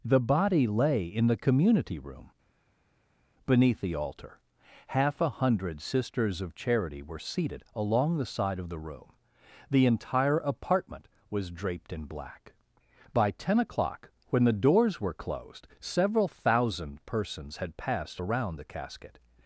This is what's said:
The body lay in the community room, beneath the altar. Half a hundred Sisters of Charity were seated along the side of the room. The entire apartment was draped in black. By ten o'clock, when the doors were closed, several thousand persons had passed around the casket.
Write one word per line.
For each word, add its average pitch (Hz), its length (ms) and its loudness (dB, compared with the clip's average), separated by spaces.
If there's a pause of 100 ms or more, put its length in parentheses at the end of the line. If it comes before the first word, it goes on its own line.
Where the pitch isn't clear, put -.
The 123 160 4
body 151 460 2
lay 113 400 2
in 110 220 0
the 117 100 2
community 143 600 2
room, 65 320 -14 (1120)
beneath 127 380 4
the 87 120 -2
altar. - 460 -8 (480)
Half 139 320 0
a 165 80 2
hundred 95 540 0
Sisters 113 580 -2
of 90 140 -6
Charity 85 480 -2
were 78 160 -12
seated 110 440 -6 (120)
along 120 420 0
the 135 80 -2
side 98 340 -4
of 87 120 -6
the 82 80 -6
room. 78 340 -12 (560)
The 135 160 4
entire 131 540 2
apartment - 720 -4 (200)
was 98 220 -2
draped 87 420 -6
in 78 140 -8
black. 71 480 -12 (580)
By 107 180 4
ten 208 280 0
o'clock, - 520 -2 (180)
when 123 160 4
the 117 100 6
doors 175 440 4
were 92 140 -2
closed, - 540 -10 (140)
several 202 480 0
thousand 104 760 0
persons 78 540 -6
had 87 180 -6
passed 90 460 -4
around 98 380 -2
the - 80 -12
casket. - 540 -12 (280)